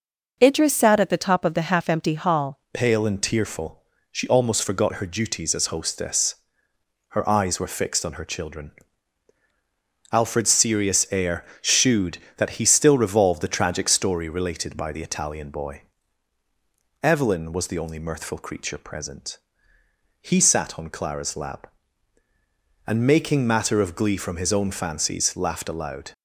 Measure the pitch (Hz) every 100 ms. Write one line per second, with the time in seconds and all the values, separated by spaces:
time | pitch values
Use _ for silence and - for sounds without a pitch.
0 | _ _ _ _ 247 277 302 - 220 214
1 | 190 175 - 185 175 170 160 180 - 160
2 | 165 156 185 160 139 139 _ - 123 110
3 | 107 98 - 110 104 - 80 - _ _
4 | _ - - 127 120 107 - 98 104 -
5 | 95 87 85 - 80 76 - 82 80 -
6 | 80 - - - _ _ _ _ _ _
7 | _ 104 - 107 92 85 90 - - -
8 | 85 71 80 - 78 76 73 _ _ _
9 | _ _ _ _ _ _ _ _ _ _
10 | _ 113 113 120 107 - 117 107 98 92
11 | - 98 90 85 - - - - 131 113
12 | 87 - - - 104 - 110 - 151 139
13 | 104 107 95 80 95 - 90 87 - -
14 | 101 87 82 87 90 82 80 78 80 78
15 | 80 - 76 76 73 73 71 73 _ _
16 | _ _ _ _ _ _ _ _ _ _
17 | 143 160 123 90 80 85 - 87 80 80
18 | 82 80 - - - - - - - 76
19 | 73 69 - - _ _ _ _ _ _
20 | _ _ - 180 - 110 80 - 82 -
21 | 80 73 73 - 71 67 - _ _ _
22 | _ _ _ _ _ _ _ _ - 113
23 | 123 160 156 147 120 113 107 107 92 -
24 | 107 95 - 87 90 104 98 - 87 76
25 | - 87 - - 87 78 - 80 76 69
26 | - -